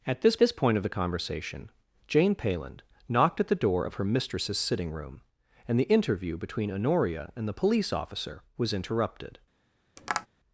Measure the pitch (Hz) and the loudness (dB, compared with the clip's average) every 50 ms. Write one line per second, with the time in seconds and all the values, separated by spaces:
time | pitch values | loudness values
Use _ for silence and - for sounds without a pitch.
0 | _ 131 131 - - 226 220 - 233 233 - - 139 120 110 104 95 95 - 104 | _ -4 -4 4 4 4 6 6 4 4 4 2 4 4 4 4 2 0 -2 0
1 | 90 87 85 85 - - 85 80 - - - 71 - - _ _ _ _ _ _ | 0 0 -2 -4 -4 -4 -6 -6 -6 -8 -12 -12 -14 -16 _ _ _ _ _ _
2 | _ - - 147 175 202 202 - - 107 90 82 67 64 - - - _ _ _ | _ 2 4 4 6 4 2 0 0 -2 0 -2 -4 -10 -14 -18 -20 _ _ _
3 | _ - 117 120 143 170 - - 202 - 208 175 - 104 90 90 - 95 - - | _ 0 2 4 4 4 2 -2 0 0 0 2 2 2 2 2 0 -2 -4 -2
4 | 101 98 113 131 - - - 92 - - 98 - - - 123 101 87 80 78 78 | 0 0 0 0 0 -2 -6 -6 -4 -4 -4 -4 -2 -2 -2 -2 -2 -6 -6 -8
5 | 73 69 67 65 _ _ _ _ _ _ _ _ _ - 117 120 135 - 208 220 | -10 -10 -14 -16 _ _ _ _ _ _ _ _ _ 0 2 2 4 4 4 4
6 | - - 107 87 95 85 80 82 104 - - - 107 104 95 98 107 135 175 175 | 4 2 -2 -2 -2 -6 -4 -6 -8 -6 -4 -4 -4 -2 -2 -2 0 2 2 2
7 | 127 90 82 78 76 - - 123 110 107 101 - - 202 233 226 196 - 98 82 | 2 0 -2 -6 -8 -10 -8 -6 -6 -6 -2 0 0 2 2 2 0 0 -2 -4
8 | - - 101 - - - - - _ _ _ - - - 107 95 90 - 113 117 | -4 -6 -8 -10 -8 -10 -12 -14 _ _ _ -4 -2 -2 -2 -4 -2 -2 0 0
9 | 110 98 - - - - - - _ _ _ _ _ _ _ _ _ _ _ - | 0 -2 -2 -12 -16 -16 -16 -20 _ _ _ _ _ _ _ _ _ _ _ -16
10 | - - - - - _ _ _ _ _ | -10 -6 -6 -6 -6 _ _ _ _ _